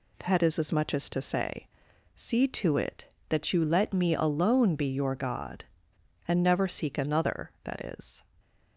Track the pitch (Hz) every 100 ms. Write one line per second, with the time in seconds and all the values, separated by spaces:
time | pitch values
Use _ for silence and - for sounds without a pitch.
0 | _ _ - 185 165 160 156 151 156 143
1 | - 135 - 131 50 50 - _ _ _
2 | _ - - 226 262 - 175 135 - -
3 | - _ _ 156 - 175 156 170 214 185
4 | 175 160 156 147 190 262 220 151 143 135
5 | 135 135 131 120 69 - - _ _ _
6 | _ _ - 175 180 180 190 - 147 -
7 | 143 151 151 - - _ - 50 - 50
8 | - - _ _ _ _ _